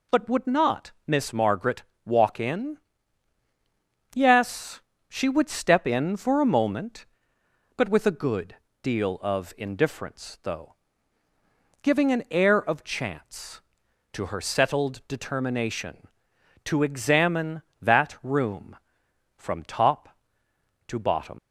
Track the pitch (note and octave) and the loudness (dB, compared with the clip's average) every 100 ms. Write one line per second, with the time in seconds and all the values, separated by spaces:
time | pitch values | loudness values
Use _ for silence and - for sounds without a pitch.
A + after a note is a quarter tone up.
0 | _ B3 A3+ B3+ - C4+ G3+ A2+ - _ | _ 0 2 -2 0 2 2 0 -10 _
1 | - D3 - A2+ G#2+ G2+ B2 B2 - _ | -2 -2 -2 0 2 2 0 -4 -12 _
2 | - A#2 G#2+ - A#2 F3 C#4 D4+ _ _ | 0 4 4 2 -6 -4 -8 -10 _ _
3 | _ _ _ _ _ _ _ _ _ _ | _ _ _ _ _ _ _ _ _ _
4 | _ B3+ C4+ B3 A#3+ - - - _ _ | _ 2 6 6 4 -8 -14 -18 _ _
5 | _ - C4 C4+ D4 - - E3+ - A#2+ | _ -2 0 2 0 -2 4 4 4 0
6 | D#3 G3+ B3 C#4 C#4 C3 A2 G2 A3 - | 0 -4 -2 2 4 2 2 -4 -8 -14
7 | - _ _ _ _ _ _ - A#3+ G#3 | -20 _ _ _ _ _ _ -4 0 2
8 | G#3 D#3+ C#3+ G2+ F2 - _ _ C3+ A2+ | 0 -2 -4 -4 -6 -18 _ _ -4 -2
9 | G2 F#2 G2+ G2 F2 - G2+ G2 D#3+ - | -2 -2 -4 -4 -6 -12 -10 -2 -2 -2
10 | F#2 - - - G2 E2 D2+ _ _ _ | -14 -14 -20 -12 -10 -10 -12 _ _ _
11 | _ _ _ _ _ _ _ _ C#4+ C#4+ | _ _ _ _ _ _ _ _ 0 2
12 | C#4 B3 - E3 G3 G#3 - D#3 - - | 2 0 -2 2 4 4 0 -6 -6 -8
13 | A2+ D#2 _ - - - _ _ _ _ | -6 -8 _ -18 -16 -20 _ _ _ _
14 | _ - F#2+ G2 - - C3+ C#3+ C#3 B2+ | _ -10 -6 -6 -4 0 0 0 -4 -6
15 | _ C3+ - C3+ C3 B2 A2+ - F2 - | _ -10 -6 -4 -2 -2 -4 -6 -10 -14
16 | - _ _ _ _ _ - D3 D3 C#3 | -20 _ _ _ _ _ -2 0 0 -2
17 | A2+ D3+ E3+ E3+ D#3+ D#3+ _ _ G#2 A#2 | 2 4 4 0 -4 -10 _ _ 4 4
18 | D3+ - B2+ C#3+ A#2 F#2+ F2 F2+ _ _ | 4 -8 -2 0 0 -4 -14 -20 _ _
19 | _ _ _ _ - E2+ - - A#2 D3+ | _ _ _ _ -6 -6 -6 2 2 2
20 | - _ _ _ _ _ _ _ - A#2+ | -10 _ _ _ _ _ _ _ -10 -4
21 | G2+ D#2 - - _ | -2 -2 -4 -18 _